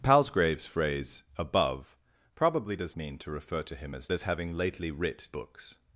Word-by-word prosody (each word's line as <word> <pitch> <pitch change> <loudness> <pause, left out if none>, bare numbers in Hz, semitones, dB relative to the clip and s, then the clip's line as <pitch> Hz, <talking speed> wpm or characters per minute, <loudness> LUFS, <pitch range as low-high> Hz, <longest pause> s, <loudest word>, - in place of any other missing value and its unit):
Palsgrave's 135 - +6
phrase, 70 -2 +1
above, 65 0 +1 0.4
probably 155 -11 +2
does 90 -4 -5
mean 75 -3 -7
to 75 - -10
refer 75 -1 -4
to - - -7
him 75 -2 -10
as 65 -2 -9
as 90 -1 +1
having 85 -2 -2
lately 90 -1 -1
writ 75 - -4
books. - - -10
85 Hz, 160 wpm, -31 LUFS, 75-95 Hz, 0.4 s, Palsgrave's